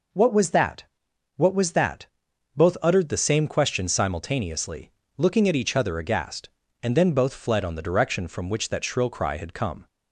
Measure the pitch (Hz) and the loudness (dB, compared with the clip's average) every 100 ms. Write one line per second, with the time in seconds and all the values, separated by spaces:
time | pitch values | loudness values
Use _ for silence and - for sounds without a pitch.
0 | _ 175 240 214 185 175 104 - - _ | _ 2 4 4 4 2 2 -2 -20 _
1 | _ _ _ - 180 190 180 170 113 69 | _ _ _ 2 2 4 0 2 0 -4
2 | - _ _ _ _ 135 175 175 165 190 | -18 _ _ _ _ 4 4 4 2 2
3 | 156 104 - 147 151 - 143 - 92 - | 2 -2 0 0 2 0 0 -2 -4 0
4 | 98 85 - 135 90 78 - 76 - _ | 0 -2 -4 -4 -4 -6 -8 -10 -14 _
5 | _ - 180 220 202 151 113 135 104 82 | _ -2 0 4 2 2 0 -2 -2 -4
6 | 82 101 71 - - _ _ _ 120 123 | -2 -2 -2 -12 -16 _ _ _ 0 2
7 | 180 135 131 - - 107 92 80 80 95 | 4 2 0 -2 -2 0 -2 -6 -2 0
8 | 131 - 85 - 90 107 - 90 - - | 0 -2 -6 -8 -4 -4 -4 -6 -4 -2
9 | 123 - 78 76 85 - 107 - - _ | -4 -2 -4 -4 -10 -6 -6 -6 -16 _
10 | _ | _